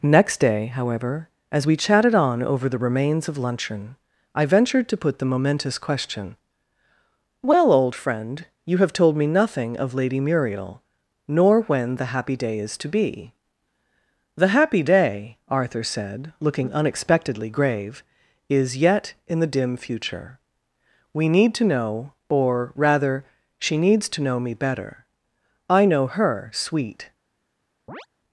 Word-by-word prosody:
Next 155 +7 +5
day, 110 0 +2
however, 125 +5 -5 0.2
as 150 -1 -1
we 155 0 +4
chatted 210 +8 +4
on 130 - +3
over 135 +1 -1
the 130 - -3
remains 140 +7 -1
of 155 -4 -6
luncheon, 120 -1 -6 0.4
I 150 0 +1
ventured 245 - +3
to 215 - -2
put 145 -5 -2
the 135 - -4
momentous 135 +1 -1
question. 115 - -6 1.0
"Well, 305 +4 +5
old 130 -2 +4
friend, 130 +6 -6 0.2
you 180 +2 0
have 190 -5 +3
told 160 -4 +4
me 150 - +1
nothing 150 - 0
of 130 0 -5
Lady 130 0 -2
Muriel 125 - -2 0.5
nor 195 +8 +6
when 130 - -2
the 125 -1 -5
happy 130 +1 -4
day 110 -4 -4
is 105 +1 -7
to - - -8
be?" 210 +6 -3 1.0
"The 185 - +4
happy 260 - +4
day," 120 - +2
Arthur 125 -4 -3
said, 110 +8 -7
looking 145 -4 -2
unexpectedly 150 - -1
grave, 115 -2 -3 0.5
"is 130 -2 0
yet 180 +7 +2
in 165 -1 -2
the 160 -3 -1
dim 125 -2 -1
future. 120 -2 -9 0.7
We 155 +1 0
need 210 +8 +5
to 235 - 0
know 120 - -2 0.2
or, 125 -2 0
rather, 140 -2 +1 0.3
she 155 - -1
needs 205 +6 +3
to 155 - -5
know 125 -3 -1
me 120 -1 -5
better. 130 +1 -6 0.6
I 190 +2 +6
know 145 -9 +3
her 190 - -2
sweet 140 -10 -5
140 Hz, 145 wpm, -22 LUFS, 125-165 Hz, 1.0 s, nor